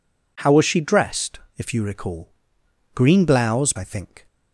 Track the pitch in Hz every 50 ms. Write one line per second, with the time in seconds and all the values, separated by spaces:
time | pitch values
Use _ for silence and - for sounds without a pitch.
0 | _ _ _ _ _ _ _ - - 147 143 156 151 - - 180 147 - 208 196
1 | 127 - - - - - - - - _ _ - - - - 117 104 101 98 -
2 | - 104 85 80 82 _ _ _ _ _ _ _ _ _ _ _ _ _ _ -
3 | 127 135 180 196 180 147 139 123 120 110 110 127 147 139 - - 92 - - 104
4 | 90 _ _ - _ _ _ _ _ _